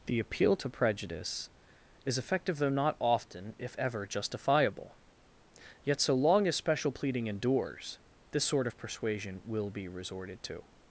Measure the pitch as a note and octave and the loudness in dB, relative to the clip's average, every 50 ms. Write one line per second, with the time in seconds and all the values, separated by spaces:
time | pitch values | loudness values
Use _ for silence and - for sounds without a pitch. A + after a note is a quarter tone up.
0 | - - B2 A#2 G#2+ - - - F3+ - G3 - - C3 - - B2+ A2+ G#2+ G2+ | -2 0 0 0 0 -2 0 4 4 4 4 4 0 -8 0 2 2 2 2 0
1 | G#2+ E2 E2 E2 - - - - - - - - - - - - - - - - | -4 -6 -6 -6 -6 -6 -8 -8 -10 -12 -16 -20 -20 -20 -20 -20 -20 -20 -20 -6
2 | - C3+ A#2+ B2+ A#2 - F#3+ F3+ - - E3+ C#3 D3 C#3 C#3 C#3 C#3 D3+ - - | -4 -2 -2 -2 0 0 -2 0 0 -2 0 2 2 2 4 4 2 2 2 2
3 | A#2+ A#2 A#2+ A#2 - - - F2+ F#2+ A2 - - A#2+ B2 - - C3 B2+ A#2 G#2+ | 2 4 4 2 0 -8 -14 -12 -12 -12 -10 -8 -8 -8 -4 -2 -2 -2 -2 -2
4 | G2+ - - G#2 G2+ - - A2 - - C#3 D3+ C#3 G#2+ E2 - - - - - | -6 -2 -4 -4 -2 -2 -6 -2 2 4 4 6 4 4 2 -4 -14 -14 -18 -20
5 | - - - - - - - - - - - - - - - - - C#3+ C#3+ - | -20 -20 -20 -20 -20 -20 -20 -20 -20 -20 -20 -20 -20 -20 -20 -6 -2 -2 0 2
6 | - - C3+ C3 C3+ D#3 F3+ G#3 G3+ F3+ D3+ - - - D#3 C#3 - C#3+ B2+ - | 2 2 4 4 6 6 6 6 4 2 0 0 0 0 0 2 0 -4 -2 0
7 | - C#3 B2 B2 A#2 A2 G2+ G2 G#2+ B2 C3+ B2 F#2+ D#2+ B1+ - - - - - | -2 0 0 0 -2 -2 -2 0 2 2 4 2 2 -2 -6 -10 -12 -12 -14 -14
8 | - - - - - - - D3 - - - C#3 B2+ A#2 - - - G#2+ - - | -18 -20 -20 -20 -18 -4 -2 -2 0 2 0 0 0 -2 -4 -6 -10 -10 -8 -4
9 | - A2 G#2+ G2+ F#2+ G2 F#2 F#2+ - A2+ A2 G#2+ G#2 G2+ G2+ G#2 F#2+ F2+ F2+ F2+ | -2 -2 -2 -2 -4 -6 -8 -8 -6 -4 -2 -2 -2 -2 -4 -6 -8 -6 -8 -8
10 | F#2 - F#2 F#2+ F#2+ F#2 F#2 - - - E2 E2 - - - - - _ | -8 -8 -8 -8 -8 -10 -10 -12 -10 -10 -10 -10 -12 -16 -20 -20 -20 _